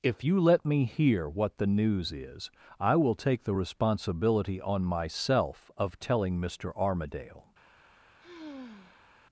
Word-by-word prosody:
"If 125 -2 -1
you 180 +8 +3
let 170 -1 +6
me 145 -2 +2
hear 110 - +2
what 105 +6 -3
the 105 - -1
news 100 -5 +1
is, 65 -3 -11 0.3
I - - +3
will 135 -10 +3
take 125 -3 -1
the 105 -4 -2
responsibility 100 +1 -1
on 100 -1 -2
myself 85 -2 -1
of 95 -2 -4
telling 100 -8 -1
Mister 85 -1 -7
Armadale." 90 -7 -5
100 Hz, 130 wpm, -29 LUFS, 90-120 Hz, 0.3 s, let